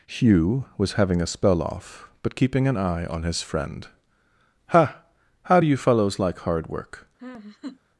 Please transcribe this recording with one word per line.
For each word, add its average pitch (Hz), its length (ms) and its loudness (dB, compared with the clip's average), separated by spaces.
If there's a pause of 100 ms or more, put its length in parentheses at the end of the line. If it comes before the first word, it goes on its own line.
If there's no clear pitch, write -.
Hugh 107 580 4 (120)
was 98 160 -2
having 92 280 0
a 82 60 -2
spell 90 360 0
off, - 460 -12 (140)
but 113 120 -6
keeping 131 320 0
an 131 100 0
eye 87 300 -4
on 82 160 -6
his 82 200 -4
friend. - 440 -8 (800)
"Ha! - 340 2 (420)
how 180 160 4
do 170 80 4
you 143 120 2
fellows 110 420 2
like 90 200 -2
hard 82 280 -4
work? - 400 -12 (920)